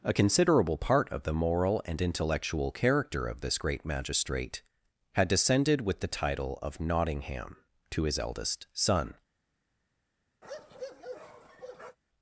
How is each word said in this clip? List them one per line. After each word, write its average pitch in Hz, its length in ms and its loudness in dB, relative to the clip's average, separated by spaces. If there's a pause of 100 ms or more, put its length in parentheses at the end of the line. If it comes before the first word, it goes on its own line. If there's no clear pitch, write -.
A 113 120 -2
considerable 107 640 6
part - 320 0
of 71 140 -6
the 78 100 0
moral 87 500 2
and 80 160 -6
intellectual 78 720 0
character 123 560 0
of 62 140 -8
this - 160 -4
great 73 280 -4
magistrate 67 760 -4 (520)
had 95 140 4
descended 135 540 4
with 98 200 -2
the - 80 -4
title 67 520 -2
of - 200 -6
Nottingham 80 760 -2 (360)
to 80 120 0
his 76 140 0
eldest 57 560 -6
son. 85 420 2 (3000)